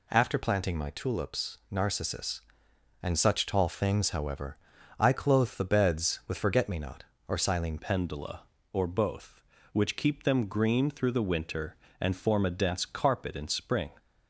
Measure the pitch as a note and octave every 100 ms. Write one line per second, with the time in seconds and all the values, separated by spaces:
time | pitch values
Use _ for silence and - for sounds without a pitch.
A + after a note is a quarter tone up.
0 | _ A2+ A#2+ C3+ - G2 F2+ D#2+ D2 -
1 | C3 G#2 D2 - - - _ G2 G2+ -
2 | - - - - _ _ _ _ _ _
3 | F2+ E2 A2 - - G2+ F2 - G2 G2+
4 | F#2+ E2+ D2 C#2 C#2 - _ - - -
5 | A2+ C3+ C#3+ C3+ B2 - F#2 G#2 G2 D#2+
6 | E2 - - F2+ G#2 B2 - F2 C#2+ -
7 | - _ - F#2 - F2+ E2 D#2 - F#2+
8 | F2 D2 - - - _ _ G2 F2 G2
9 | G2 - - - _ _ - - G#2 -
10 | D3 D3 - C3 G2+ G#2 A2 A#2+ C#3+ -
11 | B2+ B2 G2 E2 D#2+ E2 D#2 - - _
12 | F#2 F#2+ - G#2+ F#2+ F2 F#2 F2+ - -
13 | C#3+ B2 C#2+ D2+ D#2 - - A#2+ D2 -
14 | _ _